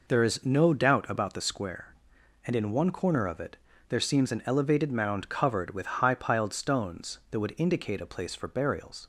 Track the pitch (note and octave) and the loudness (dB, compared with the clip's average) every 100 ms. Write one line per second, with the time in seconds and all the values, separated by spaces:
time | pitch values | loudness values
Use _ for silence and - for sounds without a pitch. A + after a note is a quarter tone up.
0 | - B2 A#2 - C3 C3+ E3+ C3 B2+ B2+ | 2 4 4 2 2 4 4 6 4 4
1 | - G2+ F#2+ F#2 - - G2 E2+ - - | 0 -4 -4 -4 -8 -4 -6 -6 -14 -20
2 | _ _ _ _ - A#2+ G#2 A2+ F3+ - | _ _ _ _ -2 -2 0 0 0 0
3 | F#3 D3+ F#2+ D#2+ E2+ - _ - _ A#2+ | 0 2 0 -4 -12 -14 _ -20 _ -2
4 | - C#3+ C3 A2+ - C3+ C#3+ D3 D3+ A#2 | 2 2 2 0 0 0 2 2 2 0
5 | G#2 G2+ - - C#3 G#2+ E2+ F#2+ - - | 0 -2 -4 0 2 2 -4 -6 -6 0
6 | B2+ B2+ - A2+ G#2+ - - C#3 G2 E2+ | 2 2 0 0 0 -4 -2 0 -2 -8
7 | - - _ A2+ G#2 - E3+ F3 - G2 | -12 -14 _ -4 -4 -2 0 0 -2 -6
8 | F2 - F2 - F2 B2 C#3 E2+ - - | -6 -8 -8 -8 -6 -2 0 -2 -6 -16